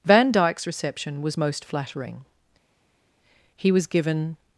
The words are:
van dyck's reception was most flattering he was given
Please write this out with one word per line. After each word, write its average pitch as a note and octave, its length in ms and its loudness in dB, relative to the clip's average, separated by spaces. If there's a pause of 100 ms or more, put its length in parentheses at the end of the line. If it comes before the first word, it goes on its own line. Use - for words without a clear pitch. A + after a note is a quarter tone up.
van A#3+ 280 6
dyck's F3 360 0
reception D3 560 -8
was D3+ 160 -4
most D3 280 -4
flattering C3 600 -10 (1300)
he F#3+ 140 2
was F#3 160 2
given D#3+ 520 -2 (180)